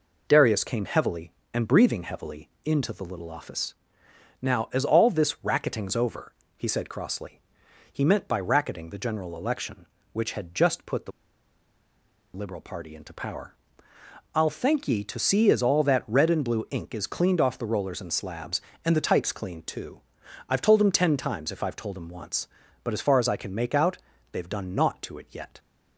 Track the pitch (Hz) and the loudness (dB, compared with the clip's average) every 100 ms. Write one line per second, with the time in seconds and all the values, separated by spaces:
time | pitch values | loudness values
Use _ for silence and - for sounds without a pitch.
0 | _ _ _ 147 127 101 - 113 98 160 | _ _ _ 8 8 4 0 -4 0 0
1 | 120 85 80 _ _ 120 113 147 240 104 | 0 -4 -10 _ _ -4 4 6 6 2
2 | 82 90 80 76 - _ 151 156 127 - | -6 -8 -8 -12 -16 _ -2 -2 -2 -6
3 | 90 87 82 82 - - - - _ _ | -8 -8 -10 -12 -10 -8 -10 -12 _ _
4 | _ - - _ 131 123 113 131 127 151 | _ -20 -20 _ -2 -2 0 -2 4 6
5 | 233 156 156 - 104 135 - - 98 117 | 6 4 0 -2 -2 -2 -2 -4 -4 -2
6 | 120 - - _ _ _ 113 - 87 - | -2 -4 -16 _ _ _ -4 -4 -6 -10
7 | 87 - 80 _ _ _ _ - _ - | -8 -8 -12 _ _ _ _ -20 _ 0
8 | 139 196 - 113 92 135 - - 82 101 | 2 2 0 -2 2 0 0 -8 -10 -6
9 | 120 107 90 82 101 123 - 76 - _ | -4 -4 -6 -6 -4 -4 -6 -12 -20 _
10 | _ 110 113 - 85 87 165 - - 123 | _ -4 -4 -6 -8 2 2 2 -4 -6
11 | - - _ _ _ _ _ _ _ _ | -6 -18 _ _ _ _ _ _ _ _
12 | _ _ _ 95 101 87 - 90 78 78 | _ _ _ -10 -8 -10 -10 -10 -10 -14
13 | 78 - 110 76 - _ _ _ _ - | -16 -10 -8 -8 -12 _ _ _ _ -20
14 | - - _ 156 160 - 262 311 - 107 | -20 -20 _ 0 0 2 0 2 2 -2
15 | 104 117 - 202 226 120 123 147 139 127 | -2 -4 0 4 4 4 2 2 4 2
16 | - 120 160 165 120 113 - 127 - 110 | 2 2 4 2 2 -2 -2 -6 -6 -8
17 | - - 180 175 131 - 110 107 95 87 | -8 0 2 4 0 -2 -2 -2 -2 -6
18 | 92 - 95 85 80 - - - 165 156 | -6 -6 -6 -8 -6 -8 -8 -6 0 0
19 | - 180 - - 101 82 - - 78 - | 2 0 0 -8 -8 -8 -10 -10 -10 -14
20 | _ _ - - - 131 - 214 208 - | _ _ -20 -20 -4 0 4 6 6 4
21 | 175 143 143 92 80 95 95 - 107 92 | 2 2 0 -4 -6 -4 -4 -4 -8 -6
22 | 85 87 78 - - _ _ _ 120 107 | -8 -10 -8 -8 -8 _ _ _ -4 -2
23 | - 135 117 104 104 98 123 143 170 - | 4 4 4 -2 -4 -4 0 2 2 -2
24 | _ _ _ 95 87 107 92 98 151 - | _ _ _ -8 -6 -6 -4 0 0 0
25 | - 73 76 82 76 - _ _ _ | -12 -12 -12 -14 -14 -16 _ _ _